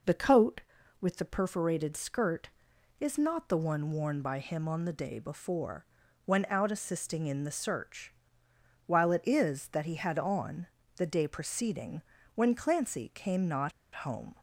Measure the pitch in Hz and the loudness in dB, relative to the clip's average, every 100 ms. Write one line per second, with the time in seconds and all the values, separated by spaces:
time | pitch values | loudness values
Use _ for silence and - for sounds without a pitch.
0 | - - - 262 226 - - _ - _ | 2 2 8 8 8 2 -20 _ -20 _
1 | 185 - 170 - 185 175 165 160 151 156 | -4 -2 -4 -2 -2 0 0 0 -2 -6
2 | - - 202 165 - _ _ _ _ _ | -6 0 0 -2 -8 _ _ _ _ _
3 | 285 294 302 330 - 165 160 151 151 156 | -4 0 0 -2 0 0 0 -2 -2 -2
4 | 151 143 135 135 - 165 160 160 170 160 | -2 -2 -4 -6 -6 -4 -2 -2 -4 -6
5 | 143 110 139 147 - 175 135 78 _ _ | -8 -8 -10 -10 -6 -4 -4 -10 _ _
6 | _ _ - 196 196 196 208 208 - 175 | _ _ 0 2 2 0 0 -2 -6 -6
7 | - 160 156 139 147 - - 156 - - | -4 -4 -2 -2 -4 -4 -4 -4 -6 -16
8 | - _ _ _ _ _ _ _ - 170 | -18 _ _ _ _ _ _ _ 2 4
9 | 170 175 233 294 170 143 - 156 151 165 | 6 4 4 4 4 0 -4 -4 -2 -2
10 | 175 156 185 196 120 151 175 _ _ - | -2 0 0 -2 -2 -8 -12 _ _ -4
11 | 175 165 151 - 147 - 233 165 113 147 | 0 0 0 -4 -8 -4 -2 -4 -6 -10
12 | - - - - 240 240 - 339 247 - | -12 -20 -10 2 2 4 2 2 2 -4
13 | 113 - 202 185 180 139 143 - _ - | -8 -6 -2 0 2 0 -2 -6 _ -10
14 | 147 110 - - | -6 -6 -8 -16